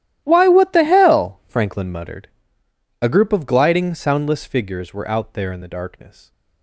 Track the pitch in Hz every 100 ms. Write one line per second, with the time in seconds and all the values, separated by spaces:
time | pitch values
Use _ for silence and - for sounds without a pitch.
0 | _ _ - 339 370 359 381 349 302 381
1 | 381 117 90 - _ 123 104 - 92 87
2 | 85 80 - _ _ _ _ _ _ _
3 | 120 165 208 202 135 127 151 175 180 165
4 | 147 143 147 151 - 131 98 92 90 101
5 | - 110 107 - 95 90 90 90 90 _
6 | - _ _ _ _ _